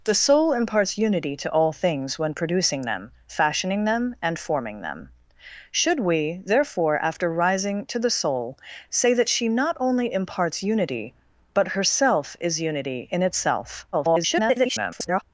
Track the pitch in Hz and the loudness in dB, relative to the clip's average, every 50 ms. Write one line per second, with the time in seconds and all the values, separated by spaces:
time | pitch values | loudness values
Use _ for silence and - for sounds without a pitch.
0 | - 220 208 - - - 285 302 320 320 277 240 233 214 214 214 202 185 - 208 | 0 0 0 2 6 6 6 6 6 4 4 2 0 2 2 2 2 2 0 0
1 | 214 214 202 170 147 143 143 139 - 156 - 156 160 160 151 - - 180 156 139 | 0 2 2 0 0 -4 -6 -4 -4 0 2 4 4 4 2 0 0 0 0 0
2 | 135 135 - - 156 156 147 - 170 156 175 190 175 - - 135 127 117 107 92 | -4 -6 -4 -2 -2 -4 -2 -2 -2 0 0 0 0 0 -2 -2 -4 -4 -4 -6
3 | 98 120 - - - - - - 160 151 151 - - 185 196 208 214 214 226 233 | -6 -14 -20 -20 -20 -8 0 2 2 2 2 0 -2 -2 0 0 0 0 0 0
4 | 240 247 240 - - 165 165 - - - 156 139 120 110 104 104 87 78 69 78 | -2 -4 -6 -4 -4 -4 -4 -4 -2 -2 -2 -2 -2 -6 -10 -8 -10 -10 -10 -10
5 | - - - _ _ _ _ _ - - - - - - - - - 320 349 294 | -14 -18 -20 _ _ _ _ _ -20 -20 -20 -20 -20 -6 -2 0 2 2 2 2
6 | 208 175 170 156 151 156 170 185 190 185 208 262 294 - - 185 165 156 151 - | 2 2 2 2 0 -2 -4 -8 0 2 2 2 2 2 0 0 2 2 2 2
7 | - 160 160 - 180 170 165 165 170 180 196 190 190 202 202 202 - - - 240 | 0 -2 -2 -2 -4 -2 0 2 2 2 2 0 -2 -4 -4 -6 -6 -6 -6 -2
8 | 226 240 - - - 156 135 127 117 120 - _ - - - - - _ - - | -2 -2 -2 0 -2 -2 -2 -2 -4 -6 -10 _ -18 -20 -20 -20 -14 _ -4 0
9 | - 240 247 240 233 - - - 240 226 226 240 277 330 339 - 254 254 254 247 | 2 2 4 4 2 0 0 0 0 0 0 0 0 -2 -2 -2 0 0 0 0
10 | 247 226 - 190 190 - - - 175 165 - - 190 202 220 220 180 139 131 113 | 0 0 -2 -4 -4 -4 -2 -2 -2 -2 -2 -4 -2 -2 0 0 0 -2 -4 -8
11 | 104 - _ _ _ _ _ _ _ _ _ 202 190 196 - 196 190 - - - | -8 -10 _ _ _ _ _ _ _ _ _ 2 2 2 0 -2 0 0 2 2
12 | 269 262 208 156 139 - - - - 175 165 160 165 160 151 143 131 135 131 123 | 4 4 4 2 0 -4 -10 -6 -4 -4 -2 -2 -2 -2 -2 -2 -4 -4 -6 -6
13 | - - - 175 185 185 - - - 156 127 101 - - - - - _ - 156 | -6 -4 -2 0 0 0 0 0 0 0 0 0 -2 -8 -14 -14 -12 _ -2 0
14 | 139 165 165 170 165 - - 339 220 226 254 240 254 254 - 220 - 175 170 - | 2 4 4 4 2 2 2 2 2 2 4 2 2 0 0 -4 -4 -6 -6 -8
15 | - - 180 190 - _ | -4 -2 -2 -2 -2 _